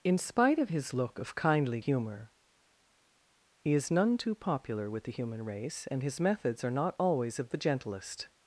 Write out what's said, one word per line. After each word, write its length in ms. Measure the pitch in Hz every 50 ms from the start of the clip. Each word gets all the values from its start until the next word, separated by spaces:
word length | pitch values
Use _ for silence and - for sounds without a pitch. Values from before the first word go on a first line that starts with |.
| _
In 140 | 185 185
spite 400 | 180 - - - - 240 269 311
of 120 | 320 277 196
his 260 | 165 156 135 - -
look 240 | 127 127 117 - -
of 160 | - - -
kindly 440 | - - 160 151 151 143 123 120 117
humor, 500 | - - 139 127 113 110 104 104 110 - _ _ _ _ _ _ _ _ _ _ _ _ _ _ _ _ _ _ _ _ _ _ _ _ _ _
he 160 | _ 147 147
is 160 | 147 139 -
none 260 | 165 175 202 233 240
too 200 | 240 - 233 214
popular 520 | _ - 196 156 131 - - 113 104 104 104
with 160 | 107 110 -
the 80 | -
human 320 | 117 - 123 117 113 110 113
race 440 | 110 101 101 113 156 - - - -
and 160 | 139 135 131
his 160 | 143 135 -
methods 440 | 170 190 208 - - 123 117 - -
are 60 | 123
not 240 | 123 139 156 185 - -
always 400 | 180 185 165 131 120 117 - -
of 100 | 131 120
the 80 | - 147
gentlest. 680 | - 160 139 123 - 110 98 95 - - - - - - _ _ _